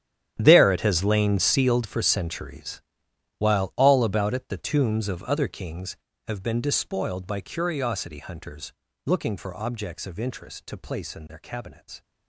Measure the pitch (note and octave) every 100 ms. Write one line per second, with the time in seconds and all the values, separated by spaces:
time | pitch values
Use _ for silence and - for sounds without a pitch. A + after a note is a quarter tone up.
0 | _ _ _ - A2 E3+ G#2+ F2+ A2 F2
1 | G2 G#2+ G#2 G2+ - - B2+ B2 A#2 A#2
2 | - G2+ E2+ - C#2+ C2 - - _ _
3 | _ _ _ _ G#2+ G#2 F#2+ - C#3 C3+
4 | A2+ G#2 G#2 B2+ _ G2 - D3 B2 A2
5 | G2+ F2+ - D3+ B2+ - F2 E2+ F#2 -
6 | _ _ - G2+ G#2+ A#2 C#3 - - F#3+
7 | C#3+ F#2 F#2 G#2 - - F3 D3+ B2+ G#2
8 | - D2+ - F2 - D2 - _ _ _
9 | - F3 B2 G2+ G2 F2+ A2+ A#2+ F#2+ E2+
10 | F#2+ F2 B2 - - - - - - A#2+
11 | - E2 D#2 D#2+ - A#2+ A#2+ D2+ - -
12 | _ _